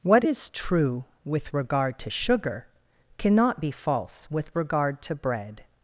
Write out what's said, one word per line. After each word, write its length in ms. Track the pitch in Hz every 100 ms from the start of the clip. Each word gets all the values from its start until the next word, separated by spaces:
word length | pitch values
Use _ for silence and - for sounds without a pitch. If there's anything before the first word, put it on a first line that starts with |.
What 200 | 180 226
is 260 | 320 277 -
true 560 | - - 175 139 123 131 _
with 300 | 143 151 -
regard 460 | 143 127 139 135 123
to 100 | 110
sugar, 560 | - - 240 127 104 - _ _ _ _ -
cannot 420 | 202 208 240 185
be 100 | 151
false 580 | - - 131 - - -
with 200 | 151 147
regard 480 | 170 156 151 143 139
to 120 | -
bread. 500 | 147 131 117 104 107 - _